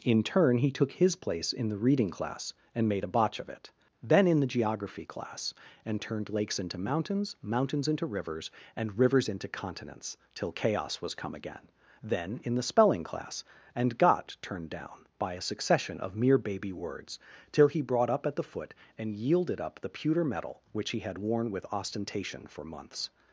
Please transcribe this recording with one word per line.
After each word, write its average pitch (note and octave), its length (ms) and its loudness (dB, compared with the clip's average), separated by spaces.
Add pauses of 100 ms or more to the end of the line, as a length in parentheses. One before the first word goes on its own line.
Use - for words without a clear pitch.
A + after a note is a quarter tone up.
In A2+ 200 6
turn C3+ 340 4
he C3+ 140 4
took C3+ 220 0
his F#3 220 4
place F2 380 -4
in A2+ 160 -2
the G#2 80 -2
reading A#2+ 320 4
class - 460 -8 (180)
and A2+ 160 2
made G2 140 2
a F#2 100 -6
botch A2+ 260 2
of - 100 -10
it; - 200 -14 (320)
then D#3 240 6
in E3 140 6
the C3+ 100 2
geography G#2+ 560 -2
class - 480 -10 (320)
and A2 160 -2
turned G#2+ 300 -4
lakes G#2+ 260 0
into F2+ 220 -6
mountains, D#3 600 -2
mountains C3 480 0
into D#3 200 -2
rivers, E2+ 420 -6 (260)
and A2 220 -4
rivers B2+ 320 6
into G2 180 -4
continents, - 680 -10 (160)
till F2+ 180 -4
chaos G2+ 500 -2
was D#2+ 120 -6
come D#2 220 -6
again; - 340 -14 (320)
then G2+ 420 -4
in A#2+ 120 0
the B2+ 80 0
spelling E3 400 6
class, - 400 -8 (320)
and A#2+ 240 2
got D#3+ 420 4
"turned E2+ 300 -8
down," - 340 -12 (140)
by F#2 160 -2
a F#2 120 -8
succession G#2+ 520 -2
of F#2 160 -8
mere B2 240 6
baby G2+ 340 -4
words, D#2+ 460 -10 (320)
till D3 160 8
he D3 140 0
brought B2 280 2
up B2+ 160 -2
at C#3+ 100 -2
the - 140 -4
foot D#2 240 -8 (240)
and A2 200 -4
yielded C3+ 440 0
up D#2 200 -8
the - 80 -6
pewter D#3 340 0
medal G#2+ 480 -4
which G#2 180 -4
he A2+ 120 -2
had F#2+ 180 -6
worn A2+ 340 0
with F#2+ 220 -4
ostentation G2+ 760 -6
for - 160 -12
months. D#2 460 -12 (240)